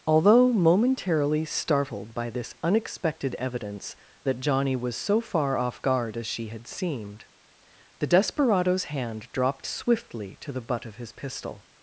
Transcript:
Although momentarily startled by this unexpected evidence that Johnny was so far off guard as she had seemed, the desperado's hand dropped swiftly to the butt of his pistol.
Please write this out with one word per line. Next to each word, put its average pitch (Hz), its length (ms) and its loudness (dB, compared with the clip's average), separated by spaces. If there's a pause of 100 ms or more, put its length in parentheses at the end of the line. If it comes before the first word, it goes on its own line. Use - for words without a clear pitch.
Although 208 440 6
momentarily 170 920 2
startled 120 680 -2
by 120 160 -4
this 117 340 -6
unexpected 170 720 -2
evidence 113 600 -6 (280)
that 131 180 0
Johnny 135 360 0
was 120 180 -2
so 214 260 0
far 143 360 0
off 123 260 -2
guard 120 340 0
as 117 100 -6
she 113 220 -6
had 113 180 -10
seemed, 110 580 -6 (760)
the 151 80 0
desperado's 185 760 2
hand 117 480 -4
dropped 127 340 0
swiftly - 760 -2
to 135 120 -8
the 123 80 -4
butt 120 240 -2
of 107 120 -12
his 117 140 -10
pistol. - 540 -10 (180)